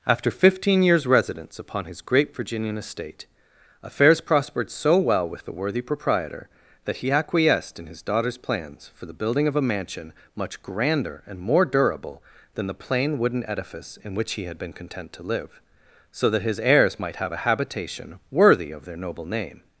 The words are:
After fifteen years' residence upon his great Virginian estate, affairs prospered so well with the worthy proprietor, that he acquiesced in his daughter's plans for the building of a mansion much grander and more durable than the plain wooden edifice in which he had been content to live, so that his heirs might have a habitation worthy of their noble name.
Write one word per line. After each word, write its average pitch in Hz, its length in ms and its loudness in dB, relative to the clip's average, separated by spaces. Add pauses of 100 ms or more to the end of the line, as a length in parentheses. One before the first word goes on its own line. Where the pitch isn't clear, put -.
After 120 240 2
fifteen 190 500 4
years' 170 240 6
residence 107 540 2
upon 95 260 -6
his 85 160 -12
great 139 340 2
Virginian 110 400 -4
estate, - 520 -10 (560)
affairs 160 360 4
prospered 139 520 0
so 160 260 2
well 104 320 2
with 82 160 -10
the - 60 -10
worthy 98 300 -4
proprietor, 117 680 -2 (360)
that - 120 -4
he 131 140 -2
acquiesced 151 640 2
in 82 80 -10
his 80 160 -14
daughter's 117 380 -2
plans 80 560 -6
for - 100 -14
the 80 80 -14
building 120 340 0
of 139 80 -2
a 147 60 2
mansion 95 520 -4 (220)
much - 280 -6
grander 104 640 -2
and 95 120 -12
more 131 260 2
durable 90 580 0 (320)
than 104 100 -4
the 95 80 -4
plain 135 460 -2
wooden 120 260 -2
edifice 95 580 -10
in 98 120 -8
which 104 180 -2
he 101 120 -6
had 82 120 -8
been 87 160 -10
content 87 400 -12
to - 100 -16
live, 92 380 -6 (500)
so 117 200 0
that 104 100 0
his 104 180 -2
heirs 120 400 4
might 85 180 -6
have 90 140 -4
a 82 140 -8
habitation 98 760 -4 (120)
worthy 131 400 6
of 76 140 -12
their 85 120 -10
noble 85 300 -6
name. 92 340 -6 (200)